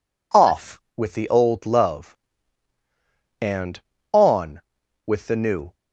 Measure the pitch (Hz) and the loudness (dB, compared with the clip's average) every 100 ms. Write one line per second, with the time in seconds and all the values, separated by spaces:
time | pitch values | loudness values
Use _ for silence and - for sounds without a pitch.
0 | _ _ _ 214 135 80 - - _ - | _ _ _ 4 4 2 -8 -20 _ -10
1 | 110 - 110 120 120 113 107 117 98 76 | -8 -6 0 2 2 -2 -2 0 0 -4
2 | - _ _ _ _ _ _ _ _ _ | -18 _ _ _ _ _ _ _ _ _
3 | _ _ _ _ 107 98 90 87 _ _ | _ _ _ _ -6 -6 -8 -12 _ _
4 | _ 208 196 107 80 71 _ _ _ _ | _ 2 4 2 -4 -16 _ _ _ _
5 | - 104 - 113 110 92 76 _ _ | -6 -6 -4 -4 -4 -4 -8 _ _